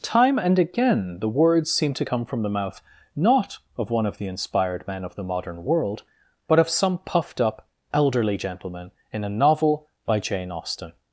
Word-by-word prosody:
Time 255 +3 +4
and 185 +1 +3
again 180 - +2
the 110 - -1
words 165 +5 +4
seem 150 -3 +3
to - - -2
come 120 -1 -2
from 115 - -4
the 105 - -1
mouth, 100 -2 -4 0.3
not - - +3 0.2
of - - -4
one 115 -2 +1
of 100 - -5
the 100 - -6
inspired 90 0 -2
men 95 -1 -6
of 90 - -9
the 100 - -8
modern 90 -2 -6
world, 145 -9 0 0.4
but 160 - +5
of 165 0 +5
some 180 +2 +3
puffed 175 -7 -2
up 110 -2 -1 0.3
elderly 125 -8 +2
gentleman 90 -1 -8 0.2
in 105 -1 -5
a - - -4
novel 150 +6 +3 0.2
by 110 -2 +1
Jane 95 -3 -4
Austen. 85 -2 -7
110 Hz, 190 wpm, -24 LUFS, 95-160 Hz, 0.4 s, but